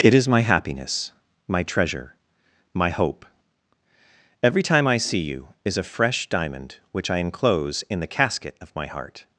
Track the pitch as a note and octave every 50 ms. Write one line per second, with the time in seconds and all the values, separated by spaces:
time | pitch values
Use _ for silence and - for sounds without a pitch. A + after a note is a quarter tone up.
0 | - A2+ A#2+ C3 B2 C3+ B2 A#2 A#2 G#2+ F#2+ D#2+ - - C#2 C2+ C2+ - - -
1 | - - _ _ _ _ _ _ _ - F#2 F2+ F2 - - A2+ F2+ D#2+ - C2+
2 | B1 - _ _ _ _ _ _ _ _ _ _ _ _ _ F#2 F2 F2 E2 -
3 | F#2 C#2+ - _ - _ _ _ _ _ _ _ _ _ _ _ _ _ _ _
4 | _ _ _ _ _ _ _ _ - B2 E3 F#3+ F3+ - E3+ D3 C#3+ C3 B2 A2+
5 | - - - F#2+ D#2+ D2 C2+ C2 C2 - - _ _ G#2 F2+ G2 F2+ - - -
6 | A#2 A#2+ B2+ - - _ - F2+ E2 D2+ C2+ C2+ C2+ C2 - - _ _ - F#2+
7 | - - F#2 F2+ F2 F2 D#2+ - - B2 G2 D#2+ D2 D2 C#2+ - - _ G#2 F2
8 | D#2+ - - - C#3 A2+ - - - D2+ _ _ - - _ D#2 D2+ C#2+ - D2
9 | B1 - _ - - _ _